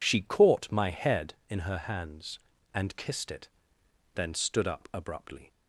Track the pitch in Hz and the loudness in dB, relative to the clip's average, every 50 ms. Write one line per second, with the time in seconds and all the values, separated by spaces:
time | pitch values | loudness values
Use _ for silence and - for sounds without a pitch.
0 | - - - 107 90 _ - - 208 190 143 - - - 110 107 101 92 85 - | 2 2 2 2 0 _ 6 8 8 8 8 4 0 -2 0 0 0 0 -2 0
1 | - 147 120 85 78 78 - _ _ _ 107 98 80 98 95 87 - - 107 92 | 2 2 2 2 0 -6 -12 _ _ _ -6 -4 -2 -4 -4 -4 -4 -6 -6 -6
2 | 85 78 76 78 - - - - _ _ _ _ _ _ - 101 95 92 - - | -6 -8 -12 -14 -12 -14 -14 -14 _ _ _ _ _ _ -4 -2 -2 -2 -4 -8
3 | - - 139 - - - 73 69 - _ _ _ _ _ _ _ _ _ _ _ | -8 -6 -6 -6 -8 -10 -10 -12 -14 _ _ _ _ _ _ _ _ _ _ _
4 | _ _ _ - 90 82 82 - - - - 117 98 95 80 - _ - - 92 | _ _ _ -4 -4 -2 -2 -4 -4 0 0 0 0 0 -4 -6 _ -10 -10 -10
5 | 80 - 82 - _ - - 67 69 - _ _ _ | -8 -8 -10 -10 _ -14 -16 -16 -16 -20 _ _ _